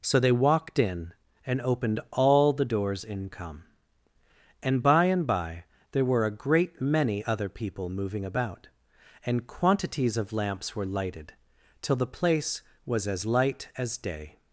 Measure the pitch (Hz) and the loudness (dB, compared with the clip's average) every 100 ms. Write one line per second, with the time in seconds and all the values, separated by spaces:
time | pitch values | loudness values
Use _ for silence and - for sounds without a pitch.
0 | - 135 127 123 139 160 - - 104 87 | 2 2 4 4 4 2 0 0 0 -2
1 | 82 - _ _ - 127 127 127 120 107 | -8 -14 _ _ -6 -2 0 0 0 -2
2 | - - 135 143 147 139 131 110 101 98 | -4 2 6 6 6 2 0 0 -2 -4
3 | 110 101 95 - 85 76 - _ _ _ | -8 -8 -8 -10 -12 -12 -20 _ _ _
4 | _ _ _ _ _ _ 131 131 139 156 | _ _ _ _ _ _ 0 2 4 4
5 | 180 185 139 95 82 85 - _ _ 135 | 4 2 0 0 -2 -10 -16 _ _ -2
6 | 127 123 110 107 135 160 175 - 135 156 | 2 2 0 -2 2 2 2 -2 0 2
7 | 135 101 104 107 101 - 104 92 90 95 | 0 -2 -2 -4 -4 -4 -8 -6 -6 -4
8 | 98 104 98 113 117 - - _ _ _ | -4 -4 -4 -4 -4 -8 -20 _ _ _
9 | - - - 120 117 - 180 196 170 - | -20 -10 -2 -2 -4 0 2 2 0 0
10 | 123 110 101 110 104 95 - 110 95 98 | 0 0 -2 -2 -2 -4 -6 -6 -4 -2
11 | 95 82 76 _ _ _ _ _ - 131 | -4 -8 -16 _ _ _ _ _ -2 0
12 | 127 - 175 160 - - _ _ - 117 | -2 0 0 0 -2 -10 _ _ -4 -2
13 | 98 95 104 123 135 135 - - 123 - | 0 -2 0 2 2 -2 -12 -8 -6 -6
14 | 98 78 76 _ _ | -8 -8 -12 _ _